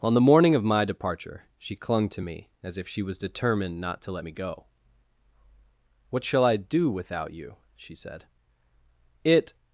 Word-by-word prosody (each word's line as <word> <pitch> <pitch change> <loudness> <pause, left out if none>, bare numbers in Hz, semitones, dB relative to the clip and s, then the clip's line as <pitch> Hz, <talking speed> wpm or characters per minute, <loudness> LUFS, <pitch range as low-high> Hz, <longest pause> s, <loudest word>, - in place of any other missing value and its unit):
On 115 +1 +3
the 120 - +6
morning 155 +5 +8
of 130 - +1
my 105 -1 +3
departure, 100 -2 -6
she - - -10
clung 110 -3 -1
to 95 - -7
me 95 +4 -11
as 90 +1 -10
if 90 - -8
she 105 - -5
was 95 -2 -7
determined 100 -3 -3
not 90 -1 -6
to 95 - -10
let 90 -2 -8
me 80 -1 -12
go. 95 +3 -9 1.5
"What 125 0 -3
shall 135 -3 +3
I 120 -3 +5
do 155 - 0
without 90 -4 -7
you?" - - -15 0.2
she - - -17
said. - - -14 1.0
"It - - +4
105 Hz, 180 wpm, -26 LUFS, 95-120 Hz, 1.5 s, morning